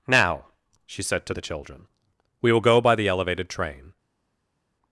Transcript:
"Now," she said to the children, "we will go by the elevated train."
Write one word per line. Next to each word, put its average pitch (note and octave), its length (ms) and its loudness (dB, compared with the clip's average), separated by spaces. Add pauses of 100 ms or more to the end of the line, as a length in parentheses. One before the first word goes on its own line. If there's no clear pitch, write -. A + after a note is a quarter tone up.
"Now," G2 400 2 (400)
she - 160 -12
said - 240 -6
to F#2 80 -6
the F2+ 80 -6
children, D#2 480 -14 (540)
"we A#2 100 4
will A2+ 80 4
go A#2 200 6
by A#2 160 4
the G#2+ 100 -2
elevated F2+ 420 -2
train." D2+ 440 -10 (1000)